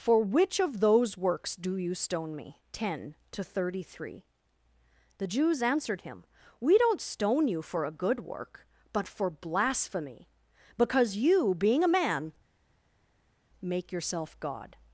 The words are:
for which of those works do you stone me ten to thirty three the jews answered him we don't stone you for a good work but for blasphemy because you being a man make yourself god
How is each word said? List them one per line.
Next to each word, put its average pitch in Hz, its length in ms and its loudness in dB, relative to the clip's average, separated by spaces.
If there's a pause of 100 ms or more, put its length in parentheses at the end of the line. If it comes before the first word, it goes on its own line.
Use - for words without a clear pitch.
for 226 180 6
which 226 400 2
of 302 200 0
those 214 360 4
works 175 400 -2
do 185 220 -4
you 180 160 -2
stone 160 420 -6
me 143 220 -12 (140)
ten 151 420 -6 (180)
to 202 120 -8
thirty 180 440 -4
three 120 380 -14 (960)
the 196 80 -4
jews 277 340 0
answered 240 400 0
him 98 240 -14 (340)
we 339 200 4
don't 466 200 4
stone 254 480 0
you 170 140 -2
for 160 240 -4
a 156 60 -6
good 190 300 -2
work - 440 -12 (280)
but 202 140 -2
for 190 220 -4
blasphemy 170 1000 -4 (480)
because 233 420 2
you 269 360 4
being 214 300 2
a 339 100 4
man 170 400 0 (1300)
make 180 320 -6
yourself 170 460 -6
god 131 380 -10 (180)